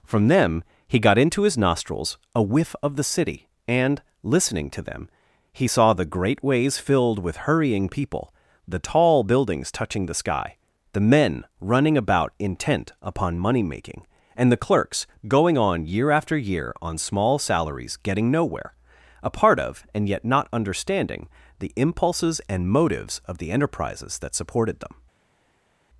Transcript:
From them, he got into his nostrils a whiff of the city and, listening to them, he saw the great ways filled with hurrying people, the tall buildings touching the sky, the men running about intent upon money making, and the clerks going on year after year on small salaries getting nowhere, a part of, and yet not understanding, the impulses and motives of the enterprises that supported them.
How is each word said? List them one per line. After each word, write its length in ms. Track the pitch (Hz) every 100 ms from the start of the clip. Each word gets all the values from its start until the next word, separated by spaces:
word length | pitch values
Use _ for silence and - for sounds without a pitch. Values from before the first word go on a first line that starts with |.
From 220 | - 110 107
them, 360 | 185 101 82 - _ _
he 120 | 123
got 180 | 107 104
into 260 | 151 208
his 140 | 208 139
nostrils 600 | 95 85 - - 71 - _
a 60 | 120
whiff 340 | 101 135 165 -
of 120 | 147
the 80 | 139
city 440 | 139 - 139 76 _ _ -
and, 340 | 123 131 143 _ _
listening 460 | 101 160 - 92 71
to 100 | -
them, 280 | - - - _ _ _ _
he 140 | -
saw 280 | 127 - 110
the 120 | 92
great 380 | 85 90 95 135
ways 340 | 135 127 135 -
filled 420 | - 139 120 104
with 180 | 87 -
hurrying 520 | - 160 143 101 95
people, 440 | - 139 62 - _ _ _ -
the 120 | 92
tall 440 | - 156 170 151
buildings 480 | 101 123 123 78 -
touching 340 | - 110 107
the 100 | 87
sky, 420 | 85 - 71 50 _ _ _ _
the 80 | 101
men 440 | 104 147 123 64 - _
running 380 | 95 123 151 147
about 360 | 104 90 76 _
intent 540 | 101 90 - 107 - _
upon 380 | - - 90 85
money 240 | 98 127
making, 420 | 92 60 - - - _ _
and 160 | - 123
the 60 | 120
clerks 500 | - 175 - - - _ 110
going 300 | 135 170 147
on 300 | 104 85 78
year 240 | 98 143
after 260 | 151 - 156
year 360 | 104 87 60 -
on 160 | 82 80
small 420 | - 101 110 139
salaries 580 | - 90 78 67 60 -
getting 340 | - 98 117
nowhere, 440 | 156 151 73 - _ _ _ _ -
a 80 | -
part 280 | - 214 175
of, 260 | 62 - -
and 140 | 107 104
yet 160 | 98
not 240 | 117 135 -
understanding, 720 | 120 98 90 - 196 110 - - - - _
the 140 | 101
impulses 680 | - 143 - 175 165 165 160 -
and 220 | 95 90
motives 500 | 123 160 69 50 - -
of 120 | 90
the 120 | 80
enterprises 680 | 113 143 - 65 50 - -
that 160 | 69
supported 440 | - 85 123 113 -
them. 220 | - - _ _ _ _ _ _ _ _ _